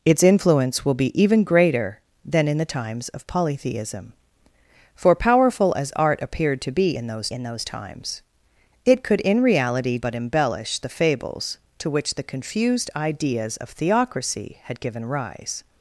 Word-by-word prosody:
Its 160 +1 +5
influence 170 -9 +5
will 140 -1 +1
be 135 +7 0
even 215 +1 +6
greater 160 - +3 0.3
than 155 -2 +2
in 150 0 0
the 160 - 0
times 120 -5 -6
of 145 - -15
Polytheism; 140 -10 -4 0.8
for 175 -1 +5
powerful 240 -5 +4
as 140 0 -4
Art 155 -1 +2
appeared 145 -5 -2
to 135 - -5
be 180 +1 +1
in 120 - -7
those 110 -1 -5
in 125 - -8
those 115 -1 -6
times, - - -9 0.6
it 255 0 +5
could 205 -1 +2
in 205 +5 +3
reality 130 - +2
but 120 0 -5
embellish 120 -2 -1
the 130 - -8
fables 155 -3 -2 0.2
to 165 - -4
which 150 -1 -1
the 140 - -6
confused 230 - -2
ideas 145 -8 -3
of - - -12
theocracy 160 - -1
had 125 -1 -10
given 115 -2 -7
rise. 130 -5 -6
145 Hz, 160 wpm, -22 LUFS, 125-180 Hz, 0.8 s, even